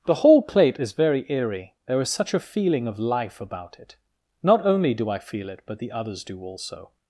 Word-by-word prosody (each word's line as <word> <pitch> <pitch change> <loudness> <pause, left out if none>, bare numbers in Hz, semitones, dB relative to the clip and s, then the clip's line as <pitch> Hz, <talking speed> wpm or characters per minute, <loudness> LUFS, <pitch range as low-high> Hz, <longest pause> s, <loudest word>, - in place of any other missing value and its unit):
"The 170 - +2
whole 305 0 +8
plate 190 - +3
is 120 -7 -5
very 150 -5 +1
eerie, 110 -9 -5
there 130 +1 -1
is 135 - -2
such 210 - -2
a 190 - +2
feeling 165 - -2
of 110 -1 -8
life 120 -2 -4
about 90 -3 -13
it. - - -23 0.5
Not 210 +4 +4
only 190 -8 +3
do 115 -1 -4
I 100 -2 -3
feel 100 -2 -10
it 95 - -13
but 105 - -11
the 120 +1 -9
others 110 -6 -8
do 95 -1 -14
also. 95 0 -12
120 Hz, 220 wpm, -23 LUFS, 100-160 Hz, 0.5 s, whole